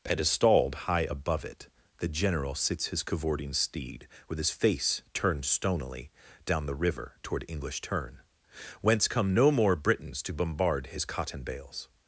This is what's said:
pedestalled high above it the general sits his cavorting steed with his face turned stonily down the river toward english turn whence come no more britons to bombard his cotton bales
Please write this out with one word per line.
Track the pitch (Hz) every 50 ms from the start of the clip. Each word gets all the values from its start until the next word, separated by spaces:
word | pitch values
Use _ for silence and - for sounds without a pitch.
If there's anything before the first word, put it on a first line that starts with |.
| _
pedestalled | - 90 80 78 - - - - 113 107 80 64 69 67
high | - - - 90 85 80 -
above | 71 71 71 82 80 78 -
it | - - _ - - _ _ _ _ _ -
the | - 80
general | 76 78 98 98 87 78 69 67 67
sits | - - - - - -
his | - 92 82
cavorting | - - - 78 76 80 76 69 71 71
steed | 69 - - - - 82 67 62 58 58 - _ - - - _
with | 78 78
his | 78 -
face | - - - 110 - - - - - - _ _
turned | _ - - 95 80 71 69
stonily | - - - - 98 90 78 65 65 64 62 62 - _ _ - - - - -
down | - 85 78 76
the | 71 69
river | 71 87 87 - - 58 - - _
toward | - - - 71 - -
english | 82 73 69 67 - -
turn | - - 98 85 65 60 62 - - _ _ _ _ _ - - - - - -
whence | - 107 113 107 - -
come | - 127 101 98 92
no | 110 131 151
more | 147 127 110 98 92
britons | 78 73 107 110 - 73 69 62 -
to | - -
bombard | 76 73 87 82 78 76 92 87 76 69 65 -
his | - 73 -
cotton | - - - 80 - - 71
bales | 64 64 64 67 67 - - - - _ _ _ _